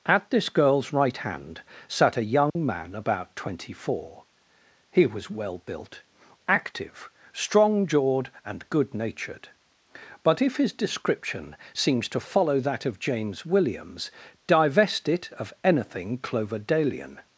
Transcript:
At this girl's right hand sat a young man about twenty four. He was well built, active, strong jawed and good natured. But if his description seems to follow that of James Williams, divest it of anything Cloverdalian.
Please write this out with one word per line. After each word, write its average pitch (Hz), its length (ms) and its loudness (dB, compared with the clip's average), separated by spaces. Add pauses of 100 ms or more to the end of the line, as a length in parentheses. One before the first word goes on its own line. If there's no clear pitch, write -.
At 190 260 2
this - 180 2
girl's 139 420 4
right 139 240 2
hand 80 460 -8 (260)
sat - 300 4
a 117 80 0
young 143 400 2
man 87 300 -4
about 104 400 -4
twenty - 360 -8
four. 87 520 -6 (680)
He 180 140 6
was 107 240 -6
well 101 300 -6
built, - 420 -12 (460)
active, - 640 -4 (240)
strong 208 520 4
jawed 135 460 2 (140)
and - 240 -10
good - 260 0
natured. - 540 -6 (760)
But 160 180 4
if 269 140 2
his 277 160 2
description - 880 -4 (160)
seems 127 360 0
to 123 120 -4
follow 151 400 2
that 135 240 -4
of 117 160 -4
James 110 440 -4
Williams, 117 640 -2 (380)
divest 160 640 2
it 175 240 -2
of - 200 -10 (120)
anything 120 540 0
Cloverdalian. 110 1000 -2 (180)